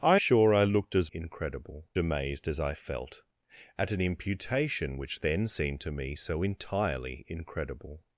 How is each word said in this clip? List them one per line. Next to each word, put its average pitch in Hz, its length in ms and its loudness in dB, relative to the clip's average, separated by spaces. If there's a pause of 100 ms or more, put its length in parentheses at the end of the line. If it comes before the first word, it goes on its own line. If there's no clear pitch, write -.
I 175 140 8
sure 110 380 6
I 101 100 8
looked 101 300 2
as 92 180 4
incredible 76 840 -8
amazed 73 500 0
as 76 140 -2
I 73 140 -2
felt, - 480 -10 (540)
at 98 140 -2
an 98 100 -2
imputation 92 960 -2
which 67 240 -8
then 87 280 0
seemed 71 340 -2
to 80 100 -6
me 71 220 -6
so 80 300 -4
entirely 87 880 -4
incredible. 76 760 -8 (140)